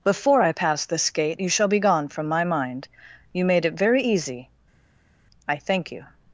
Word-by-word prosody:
Before 255 +7 +3
I 165 - +4
pass 155 -3 -1
this 165 -2 +1
gate 160 +2 -2
you 190 - -3
shall 210 +3 +3
be 205 +1 +2
gone 190 -8 +2
from 155 +2 -7
my 160 +2 +1
mind. 135 -6 -4 0.5
You 180 0 -1
made 175 -2 +2
it 165 - -1
very 230 +7 +3
easy. 150 - -2 1.0
I 145 - 0
thank 175 +3 -3
you." - - -14
170 Hz, 190 wpm, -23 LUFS, 155-195 Hz, 1.0 s, I